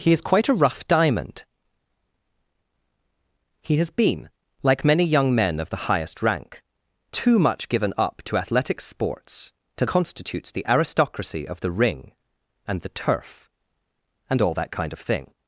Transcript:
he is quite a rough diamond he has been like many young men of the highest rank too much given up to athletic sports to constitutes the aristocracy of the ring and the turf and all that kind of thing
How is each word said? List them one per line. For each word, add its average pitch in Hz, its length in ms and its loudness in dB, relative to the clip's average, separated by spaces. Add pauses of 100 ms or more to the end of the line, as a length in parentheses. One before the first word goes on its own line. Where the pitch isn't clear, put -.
he 165 100 4
is - 180 2
quite 208 200 4
a 240 100 2
rough - 280 0
diamond 156 560 0 (2250)
he 151 160 0
has 165 140 0
been 143 380 0 (340)
like 135 200 2
many 156 200 4
young 139 320 2
men 90 240 2
of 78 100 -6
the - 220 -6
highest 85 320 -2
rank 104 400 -4 (480)
too 240 260 2
much 139 320 2
given 104 300 -2
up - 260 -2
to 101 140 -2
athletic - 420 -2
sports - 720 -4 (240)
to 131 80 0
constitutes - 680 -2
the - 160 -6
aristocracy 120 800 0
of 85 140 -10
the 90 100 -2
ring 95 400 -2 (560)
and 92 140 -4
the - 140 -10
turf - 540 -4 (800)
and 127 120 0
all 87 140 2
that 80 180 -6
kind 80 200 -6
of 80 60 -12
thing 71 320 -6 (160)